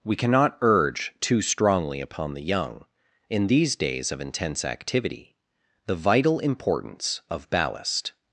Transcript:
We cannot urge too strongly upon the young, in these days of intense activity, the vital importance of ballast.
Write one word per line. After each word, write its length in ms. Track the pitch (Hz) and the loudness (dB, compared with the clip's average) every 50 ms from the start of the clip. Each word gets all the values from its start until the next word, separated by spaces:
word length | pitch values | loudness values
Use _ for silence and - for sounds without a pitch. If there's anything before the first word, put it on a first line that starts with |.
| _ | _
We 120 | 107 107 | -2 -2
cannot 420 | - 120 120 123 131 143 139 - _ | 0 2 2 4 4 4 2 0 _
urge 520 | 120 117 107 92 76 69 64 - - - _ _ | 4 4 6 4 4 2 -2 -4 -8 -8 _ _
too 220 | - - 123 110 | 0 2 2 2
strongly 580 | 95 - - - 107 101 98 92 82 73 69 69 | 2 0 0 2 4 4 4 4 0 -2 -4 -6
upon 340 | 67 - - - 80 73 71 | -8 -8 -8 -6 -6 -6 -6
the 80 | 69 | -6
young, 440 | 73 82 98 95 78 62 - - - _ _ _ _ _ _ _ _ _ | -4 -2 -2 0 -2 -4 -8 -14 -18 _ _ _ _ _ _ _ _ _
in 180 | 113 104 101 | 0 0 2
these 280 | 98 120 147 170 143 - | 4 4 4 4 2 0
days 360 | _ 82 69 64 64 65 - | _ -2 -2 -2 -4 -6 -6
of 100 | - 67 | -6 -6
intense 420 | 69 69 - - 95 80 73 - - | -8 -8 -6 -4 -4 -4 -4 -4 -4
activity, 720 | 67 60 - - - - 127 113 87 65 62 - _ _ _ _ _ _ _ _ _ _ _ _ | -6 -6 -6 -8 -2 -2 -2 -2 -2 -8 -8 -16 _ _ _ _ _ _ _ _ _ _ _ _
the 80 | - 95 | -6 -6
vital 440 | 82 80 101 104 127 131 156 160 156 | 0 2 4 4 4 4 2 0 2
importance 800 | - 147 127 - - 101 85 62 50 55 - - - - - - _ _ | 0 -2 -2 0 0 -2 -2 -2 -4 -10 -12 -8 -6 -6 -6 -8 _ _
of 200 | 85 78 - _ | -10 -10 -4 _
ballast. 640 | - 87 80 65 50 50 - - - - - - _ _ _ _ | 0 0 0 0 -4 -6 -8 -6 -6 -6 -6 -8 _ _ _ _